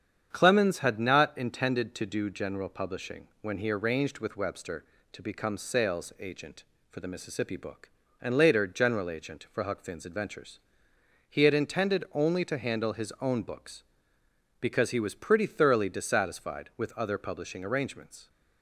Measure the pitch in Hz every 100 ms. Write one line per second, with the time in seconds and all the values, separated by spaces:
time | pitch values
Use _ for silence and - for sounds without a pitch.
0 | _ _ _ - 175 202 202 180 123 107
1 | 117 143 151 - 120 - 131 123 110 -
2 | 107 104 104 95 98 98 92 - 95 90
3 | - 82 - _ 107 95 110 104 113 127
4 | 139 - 110 101 92 - - 80 _ _
5 | _ - 101 - 113 101 - 123 107 85
6 | - - 98 87 80 - - _ _ -
7 | 92 87 - - 123 92 78 - - _
8 | _ _ 123 127 160 113 98 - 123 113
9 | 87 80 - 76 - - 98 98 - 82
10 | 87 87 101 - - - _ _ _ _
11 | _ _ _ - 147 147 143 180 196 196
12 | - 147 151 180 175 139 120 113 110 107
13 | 110 - 135 123 92 76 - - _ _
14 | _ _ _ _ _ _ 123 - 117 123
15 | 104 - - 214 208 - 147 117 98 98
16 | - 113 92 - 85 73 73 - 110 -
17 | 110 101 - 85 87 95 95 131 127 -
18 | 73 - - _ _ _